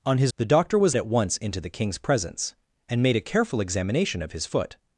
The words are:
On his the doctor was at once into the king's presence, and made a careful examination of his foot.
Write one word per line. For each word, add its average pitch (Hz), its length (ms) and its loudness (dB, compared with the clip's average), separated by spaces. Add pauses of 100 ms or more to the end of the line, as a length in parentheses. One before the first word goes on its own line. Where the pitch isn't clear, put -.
On 135 120 2
his 131 200 4
the 117 80 0
doctor 165 340 4
was 190 200 4
at 110 100 0
once 110 320 0
into 95 220 -6
the 82 100 -8
king's 104 280 -4
presence, - 560 -2 (340)
and 120 140 0
made 127 140 4
a 107 40 2
careful 208 400 -2
examination 95 600 -2
of 80 100 -8
his 82 140 -8
foot. - 300 -4 (220)